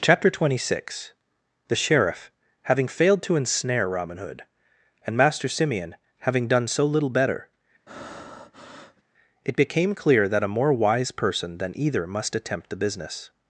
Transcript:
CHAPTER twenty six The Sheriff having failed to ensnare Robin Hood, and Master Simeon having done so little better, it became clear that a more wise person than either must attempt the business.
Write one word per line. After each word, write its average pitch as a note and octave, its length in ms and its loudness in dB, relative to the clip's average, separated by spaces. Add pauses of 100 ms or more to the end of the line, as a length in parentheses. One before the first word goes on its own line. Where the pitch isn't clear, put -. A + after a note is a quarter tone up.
CHAPTER F3+ 280 4
twenty C3 540 -2
six - 280 -14 (540)
The A#2 80 0
Sheriff A2 560 2 (320)
having C3 240 2
failed F#3 340 2
to F3+ 140 0
ensnare B2 520 0
Robin F2+ 300 -6
Hood, D#2+ 240 -12 (640)
and A2 100 -4
Master C#3 320 2
Simeon G#2 480 -2 (260)
having B2 260 0
done A#2+ 200 2
so C#3+ 200 0
little D3 260 0
better, B2 380 0 (2000)
it B2 100 -4
became E3+ 400 2
clear A2+ 360 4
that G#2 140 2
a G2+ 100 -4
more C3+ 180 2
wise A#2 400 2
person F2 460 -4
than F#2 180 -6
either B2+ 300 -2
must G2+ 280 -6
attempt G#2 360 -6
the - 60 -8
business. G2+ 560 -6 (180)